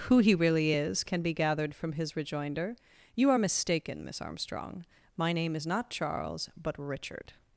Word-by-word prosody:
Who 255 -1 +8
he 215 -3 +8
really 160 -2 +4
is 150 0 +2
can 180 -2 -2
be 170 -1 0
gathered 155 -1 +1
from 160 +2 -5
his 160 0 -4
rejoinder: 155 +7 -4 0.4
"You 265 +4 +6
are 255 - +7
mistaken, 170 - +1
Miss - - -8
Armstrong. 175 - -7 0.3
My 165 -1 +1
name 165 -1 -1
is 155 0 -5
not 235 +8 -1
Charles, - - -4
but 160 -4 -6
Richard. 140 -1 -8
165 Hz, 175 wpm, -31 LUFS, 155-180 Hz, 0.4 s, Who